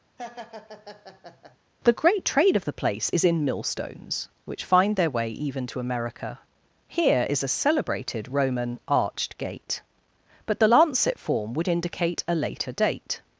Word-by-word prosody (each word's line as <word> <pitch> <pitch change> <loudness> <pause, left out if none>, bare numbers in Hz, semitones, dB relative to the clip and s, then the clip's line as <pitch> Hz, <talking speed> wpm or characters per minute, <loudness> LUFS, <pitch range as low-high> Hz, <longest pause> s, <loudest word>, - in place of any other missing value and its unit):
The 235 - +7
great 350 - +2
trade 345 +8 +4
of - - 0
the - - -3
place - - -1
is 175 - +2
in 170 -3 +3
millstones, 135 - -4 0.2
which - - -7
find 190 +3 +4
their 175 -4 +2
way 115 -3 -2
even 135 +2 -5
to 125 - -6
America. 120 -1 -5 0.5
Here 275 - +2
is 140 -1 0
a 135 - -2
celebrated 265 - 0
Roman 125 -3 -1
arched - - 0
gate; - - -6 0.6
but 215 - -2
the 220 - +7
lancet 305 - +5
form 105 +2 -2
would 165 +7 -2
indicate 170 0 -1
a 170 - 0
later 160 - -3
date. - - -1
165 Hz, 145 wpm, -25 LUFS, -, 0.6 s, The